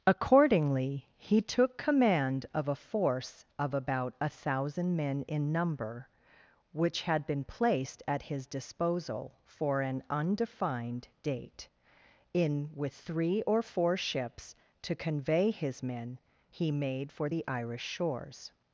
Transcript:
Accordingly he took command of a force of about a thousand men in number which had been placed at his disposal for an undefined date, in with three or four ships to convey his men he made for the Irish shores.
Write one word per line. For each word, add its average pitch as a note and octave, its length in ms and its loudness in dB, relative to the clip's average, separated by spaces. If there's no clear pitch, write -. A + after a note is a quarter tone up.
Accordingly D3+ 1000 4
he G#3+ 240 4
took B3 360 0
command E3+ 760 4
of C#3+ 160 0
a C#3 60 0
force C#3 680 -2
of C#3+ 160 -2
about C3 480 -2
a D3+ 80 0
thousand D3 680 -2
men C#3+ 320 0
in D3 240 0
number C3 560 -2
which E3 300 0
had D#3 240 0
been C#3+ 180 -2
placed F3 640 -2
at C#3+ 160 -2
his C#3 220 -6
disposal C#3 880 -4
for C#3 380 -2
an C3 280 -2
undefined D3 1000 -2
date, B2 460 -8
in D3 420 0
with C#3+ 200 -4
three E3+ 520 0
or A3 160 2
four F3 360 0
ships - 580 -6
to E3+ 120 -4
convey D#3+ 540 0
his C#3+ 320 -4
men B2 360 -6
he D#3+ 220 0
made C#3 400 -2
for D3 200 -4
the E3 200 -2
Irish A#2+ 360 -4
shores. - 680 -6